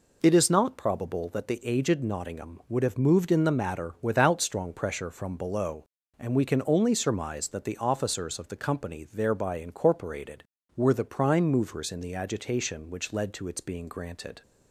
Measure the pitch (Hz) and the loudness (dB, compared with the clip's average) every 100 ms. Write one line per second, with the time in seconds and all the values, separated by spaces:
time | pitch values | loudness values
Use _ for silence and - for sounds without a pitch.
0 | _ _ 165 170 - 175 254 - 110 90 | _ _ 6 6 6 4 2 0 -2 -2
1 | 90 90 85 104 - 117 120 120 135 160 | -4 -4 -4 -6 -4 -4 0 0 2 0
2 | 113 95 87 82 80 87 - 120 127 127 | 0 -4 -6 -10 -12 -16 -4 0 0 2
3 | 135 185 175 165 160 139 95 90 85 - | 4 4 4 2 4 2 0 -4 -8 -4
4 | 117 113 143 165 - 101 90 82 101 - | 0 6 6 4 -2 -2 -6 -4 -4 -4
5 | 87 - 95 87 90 104 90 78 _ _ | -8 -8 -8 -6 -4 -2 -4 -6 _ _
6 | _ _ 120 131 139 135 131 160 233 233 | _ _ -2 0 2 0 2 4 4 2
7 | - 101 78 76 - 101 113 - 117 135 | 0 0 -4 -6 -6 -6 -6 -2 0 0
8 | 123 - 82 - - - - 143 87 78 | -2 -2 -6 -8 -10 -6 -2 -2 -4 -10
9 | 76 98 110 98 98 85 85 - 165 165 | -10 -2 0 0 -2 -4 -8 2 4 4
10 | 87 71 69 73 - _ _ - 127 117 | -4 -8 -10 -14 -20 _ _ 2 4 4
11 | - - 135 160 170 131 104 76 78 90 | 0 0 4 4 4 2 0 -4 -8 -8
12 | 87 92 95 107 - 123 - 80 80 90 | -6 -6 -6 -6 -2 -2 -2 -8 -10 -10
13 | - 107 104 - 92 - - 87 85 - | -4 -4 -4 -4 -8 -6 -6 -8 -8 -8
14 | 85 87 - - _ _ _ | -10 -10 -12 -14 _ _ _